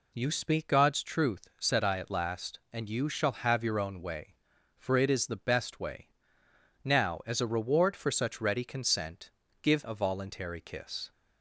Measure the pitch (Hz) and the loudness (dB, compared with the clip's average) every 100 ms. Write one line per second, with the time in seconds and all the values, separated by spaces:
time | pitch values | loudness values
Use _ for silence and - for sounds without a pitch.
0 | _ 117 127 - - 156 - 139 147 143 | _ -4 -2 -2 0 -2 4 6 6 2
1 | - - 143 90 - _ - 120 101 95 | -4 0 0 0 -12 _ 0 2 2 0
2 | - 92 85 90 - - _ 117 107 113 | -2 -2 -2 -4 -10 -14 _ -8 -4 -2
3 | 147 - 147 - 120 117 113 107 98 95 | -2 0 0 2 2 2 2 0 -2 -4
4 | 87 80 - _ _ _ _ _ - 131 | -6 -6 -10 _ _ _ _ _ 0 2
5 | 135 131 - 107 - 120 - - 82 - | 4 2 0 -4 0 0 0 -8 -8 -8
6 | - _ _ _ _ _ _ _ 135 139 | -18 _ _ _ _ _ _ _ 0 2
7 | 98 82 - 123 120 113 110 151 185 190 | 2 -4 -6 -2 0 0 2 2 2 0
8 | 147 - 120 - 107 107 123 135 120 - | -4 0 -2 0 0 0 -4 -4 0 0
9 | 80 90 - _ _ _ 151 151 120 107 | -2 -10 -20 _ _ _ 2 4 2 0
10 | 98 95 98 - 90 85 - 80 - - | 0 0 -6 -8 -8 -8 -10 -12 -10 -12
11 | - _ _ _ | -12 _ _ _